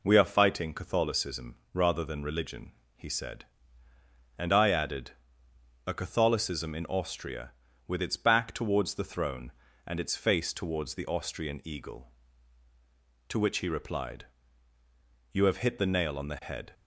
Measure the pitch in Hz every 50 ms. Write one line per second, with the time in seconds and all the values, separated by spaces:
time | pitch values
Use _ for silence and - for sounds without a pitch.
0 | - 95 104 104 92 - - 101 101 101 95 - 85 78 76 - 92 - - 90
1 | 82 76 71 - - 71 65 65 62 60 58 _ _ _ - 90 90 87 82 80
2 | 80 73 78 73 73 73 78 82 78 - - 55 53 - _ _ _ _ _ _
3 | - 76 - - - 60 55 55 - _ _ _ _ _ - - - - - -
4 | _ _ _ _ _ _ _ - 87 87 95 104 107 107 90 78 76 69 71 67
5 | 60 - - _ _ _ _ _ _ _ _ - _ _ _ _ _ - - -
6 | 95 - - - 113 117 117 104 - - 90 76 82 80 76 80 85 - 82 95
7 | 87 - - - - 71 65 58 60 - _ _ _ _ _ _ _ - 90 82
8 | 90 85 - - _ 117 113 117 113 - - - 120 107 101 101 98 - - -
9 | 92 - - 90 82 73 65 62 62 62 - _ _ _ _ _ _ - 87 85
10 | 82 - - - - 113 101 85 78 - - - 98 82 80 78 76 71 - -
11 | - - 85 85 - - - - 80 73 71 71 _ 82 76 69 60 - 57 58
12 | 62 - _ _ _ _ _ _ _ _ _ _ _ _ _ _ _ _ _ _
13 | _ _ _ _ _ _ - 113 104 101 - - - 90 80 73 - - 85 69
14 | 65 60 60 60 - - _ _ _ _ _ _ _ _ _ _ _ _ _ _
15 | _ _ _ _ _ _ _ 98 98 98 90 - - 123 123 - 101 95 92 90
16 | 85 76 71 69 71 73 73 71 - - 73 60 - - - _ _